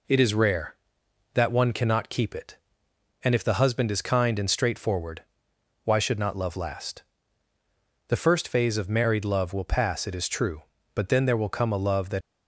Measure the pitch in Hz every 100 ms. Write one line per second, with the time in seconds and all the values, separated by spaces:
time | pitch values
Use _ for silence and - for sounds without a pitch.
0 | _ 131 120 107 110 87 78 _ _ _
1 | _ _ _ - 117 120 123 110 113 113
2 | - - 110 - - - _ _ _ _
3 | _ _ 127 120 - 95 131 120 117 104
4 | - 127 120 104 98 - 123 120 - 95
5 | 82 82 _ _ _ _ _ _ - 110
6 | - 104 104 98 92 90 82 67 - -
7 | _ _ _ _ _ _ _ _ _ _
8 | _ 117 160 170 - 127 120 107 95 110
9 | 117 107 101 98 92 98 92 - 107 82
10 | - 90 - - 110 76 _ _ _ -
11 | 98 131 131 117 104 - 120 101 98 98
12 | 95 98 - _